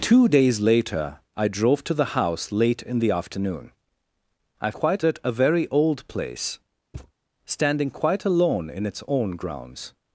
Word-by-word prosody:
"Two 240 +2 +7
days 130 - +5
later, 105 -10 +1 0.2
I 105 0 +1
drove 115 +8 +1
to 165 - -1
the 150 -5 -1
house 85 +3 -2
late 115 +3 +1
in 125 -1 -3
the 115 -2 +2
afternoon. 95 -1 -5 0.9
I 105 - -2
quite 160 - -1
it 160 -1 +1
a 125 - -1
very 135 +8 +2
old 150 -1 +1
place, - - -5 0.9
standing 145 -1 0
quite 165 +8 -1
alone 175 - +1
in 100 +4 -5
its 100 - -7
own 120 -10 -1
grounds. 65 -6 -10
120 Hz, 155 wpm, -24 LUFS, 100-150 Hz, 0.9 s, Two